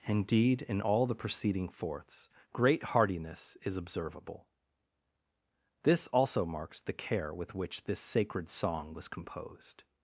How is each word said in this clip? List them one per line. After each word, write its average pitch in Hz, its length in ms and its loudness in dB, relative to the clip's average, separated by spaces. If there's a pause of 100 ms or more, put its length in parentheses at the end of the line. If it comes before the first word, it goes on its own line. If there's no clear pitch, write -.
Indeed 113 560 4
in 101 180 -2
all 110 260 4
the 123 100 -2
preceding 95 520 -2
fourths - 600 -8 (240)
great 131 300 4
heartiness 87 800 0
is 95 120 -2
observable. 82 720 -6 (1400)
This 165 240 4
also 127 380 2
marks 80 340 -6
the - 140 -6
care 80 400 -2
with 87 200 -6
which 92 300 -6
this 98 160 -2
sacred 101 480 0
song 80 460 -2
was 80 160 -10
composed. - 760 -12 (200)